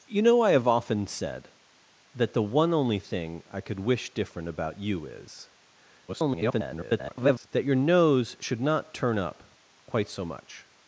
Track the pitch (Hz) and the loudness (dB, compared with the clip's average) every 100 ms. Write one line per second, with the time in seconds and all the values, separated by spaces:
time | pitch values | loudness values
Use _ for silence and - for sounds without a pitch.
0 | _ 202 226 240 220 147 120 117 - 107 | _ 4 6 6 6 6 6 2 2 -2
1 | 98 - 82 64 - _ _ _ _ _ | -2 -6 -6 -8 -14 _ _ _ _ _
2 | _ 117 113 123 104 131 170 160 127 101 | _ -4 -2 0 0 2 2 2 0 -2
3 | - 95 82 82 - 98 - 98 101 123 | -2 -6 -6 -10 -10 -12 -8 -4 0 -2
4 | - - 95 87 85 80 80 98 101 90 | -2 -6 -6 -6 -8 -6 -6 -6 -6 -4
5 | 71 57 71 - - _ _ _ _ _ | -6 -14 -18 -20 -20 _ _ _ _ _
6 | - - 151 127 107 113 69 78 - 113 | -14 -4 -2 0 0 -2 -4 -8 -4 -4
7 | - - 131 123 - 127 123 131 143 180 | -4 0 0 0 -2 -2 2 2 4 4
8 | 165 131 117 - - 117 135 156 - - | 6 4 0 -8 -6 -2 0 -2 -4 -4
9 | 123 107 85 - - _ _ _ - 117 | 0 0 -2 -6 -20 _ _ _ -4 -2
10 | 101 - 87 73 - - - _ | -2 -6 -8 -8 -14 -20 -20 _